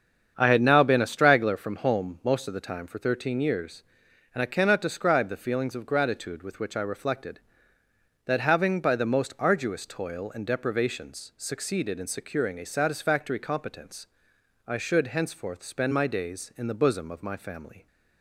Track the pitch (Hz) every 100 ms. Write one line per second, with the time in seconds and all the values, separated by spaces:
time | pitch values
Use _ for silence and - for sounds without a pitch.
0 | _ _ _ - 123 120 123 147 135 127
1 | 110 - 147 135 110 95 107 101 135 107
2 | 92 85 120 131 - 95 - 90 87 107
3 | 127 123 135 123 147 101 82 - _ _
4 | _ _ _ 120 123 180 190 202 165 -
5 | 180 151 101 98 - 127 131 123 110 143
6 | 139 101 - 82 95 - 107 110 101 98
7 | 139 127 87 - _ _ _ _ _ _
8 | _ _ - 127 131 165 190 185 151 123
9 | 117 131 131 - 151 190 123 92 - -
10 | 90 87 101 117 104 127 127 110 123 -
11 | 71 69 - _ - 139 - 196 110 90
12 | 90 - - 151 113 85 87 - 156 147
13 | - 151 - 123 - 151 - - - -
14 | - _ _ _ _ _ - 120 - 170
15 | 127 151 160 - 101 90 - - 131 139
16 | 143 107 87 92 - - 117 107 143 95
17 | 82 85 101 98 - 85 76 87 _ _
18 | _ _